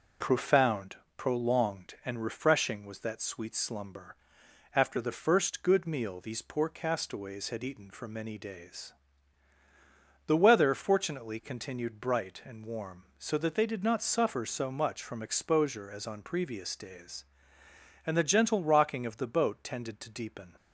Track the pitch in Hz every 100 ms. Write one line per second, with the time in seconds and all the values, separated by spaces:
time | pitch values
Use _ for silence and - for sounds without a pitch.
0 | _ _ - 123 - 139 127 104 95 -
1 | _ - 135 123 117 127 110 98 90 -
2 | - 120 110 - 156 156 - 104 101 98
3 | 113 113 - - 110 - - 110 101 92
4 | 92 - _ _ - - _ 143 135 127
5 | 117 - - 185 - - 175 185 165 151
6 | 110 92 110 110 - 151 160 - 165 160
7 | - 107 98 98 - 117 127 135 98 -
8 | 113 110 110 107 101 90 87 - - _
9 | _ _ _ _ _ _ _ _ _ _
10 | _ _ - 156 202 226 143 135 - 196
11 | - 139 113 110 - 123 - 123 117 107
12 | 120 123 95 - - 110 110 113 98 90
13 | _ _ - 151 160 180 220 220 208 226
14 | - - 233 131 110 - 135 135 147 -
15 | - 120 110 - - 160 147 113 101 104
16 | 113 104 - 185 165 107 87 - 98 90
17 | 85 - - _ _ _ - - - -
18 | - 160 151 208 226 208 156 151 147 131
19 | 120 - 123 165 131 104 - 123 113 107
20 | 113 107 110 - 90 - _